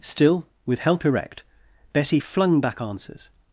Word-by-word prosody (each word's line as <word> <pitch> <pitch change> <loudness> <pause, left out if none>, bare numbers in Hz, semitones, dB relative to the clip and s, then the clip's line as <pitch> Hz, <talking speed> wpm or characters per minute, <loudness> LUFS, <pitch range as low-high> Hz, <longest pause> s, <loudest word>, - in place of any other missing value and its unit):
Still, 160 +2 +2 0.2
with 125 -1 -1
help 170 +1 +1
erect, 135 -5 -1 0.5
Betty 145 +1 +2
flung 175 +1 +2
back 125 -3 -3
answers. 105 -4 -10
145 Hz, 135 wpm, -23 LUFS, 125-165 Hz, 0.5 s, Still